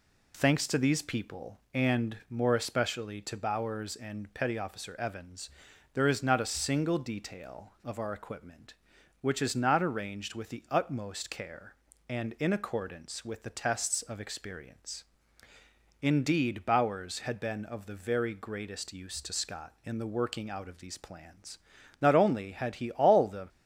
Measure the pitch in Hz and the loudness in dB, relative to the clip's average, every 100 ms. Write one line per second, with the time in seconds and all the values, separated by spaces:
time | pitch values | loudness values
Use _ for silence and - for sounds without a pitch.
0 | _ _ _ - 135 151 - 147 131 151 | _ _ _ 4 4 6 2 4 4 4
1 | - 117 - 92 - 101 _ 131 127 123 | 0 -4 -4 -10 -12 -14 _ 2 4 4
2 | 113 110 - 117 123 117 - 127 117 - | 2 -4 -8 2 4 4 4 2 2 0
3 | 107 104 101 107 107 107 113 110 107 - | -6 -8 -8 -4 -2 -2 -2 -4 -6 -8
4 | 107 104 101 - 127 113 98 - - - | -8 -8 -10 -2 -2 -2 -6 -8 -12 -4
5 | 117 92 90 92 - - - - _ - | -6 -6 -14 -14 -16 -16 -20 -20 _ 2
6 | 139 127 131 127 110 - - 143 160 170 | 2 4 4 4 4 -2 0 2 2 0
7 | 123 104 - 92 69 62 104 _ 120 110 | 0 -6 -8 -12 -12 -14 -16 _ -8 -6
8 | 107 104 - 95 87 82 - - _ - | -6 -6 -8 -12 -12 -20 -20 -20 _ -20
9 | _ _ 131 135 135 123 123 156 175 110 | _ _ 0 2 0 2 4 4 4 -2
10 | 101 101 101 117 110 113 _ 151 185 127 | -4 -8 -8 -8 -8 -10 _ 2 2 -6
11 | 101 92 - - 90 82 104 _ _ - | -6 -8 -8 -8 -10 -12 -16 _ _ -20
12 | - 120 113 - 156 202 - 113 92 87 | -6 -4 -4 -2 0 0 -2 -4 -4 -12
13 | 82 - 113 110 - - 120 113 - - | -12 -10 -8 -8 -10 -2 0 0 0 -2
14 | - 104 104 - 101 90 65 - - - | -4 -10 -8 -10 -10 -12 -14 -18 -14 -14
15 | - _ _ _ - - - _ _ _ | -14 _ _ _ -20 -20 -20 _ _ _
16 | 139 151 131 170 123 101 - 117 117 95 | 4 4 4 2 2 0 4 4 4 0
17 | 90 - - 110 113 107 107 113 101 101 | -6 -6 -6 -4 -4 -4 -6 -10 -10 -8
18 | 92 120 117 98 - 104 104 95 - 95 | 0 2 2 -4 -8 -8 -6 -8 -10 -10
19 | 92 - - - - 87 78 _ 117 113 | -10 -10 -6 -4 -4 -8 -10 _ -6 -4
20 | 113 110 120 - 107 98 90 87 92 - | -2 0 0 -2 -6 -8 -8 -14 -14 -12
21 | - 85 82 87 - - _ - - - | -14 -16 -18 -18 -16 -16 _ -20 -20 2
22 | 143 147 202 117 98 92 123 - 117 - | 6 8 8 4 -2 -4 -4 -4 -6 6
23 | 156 208 113 98 92 _ | 8 8 6 -4 -12 _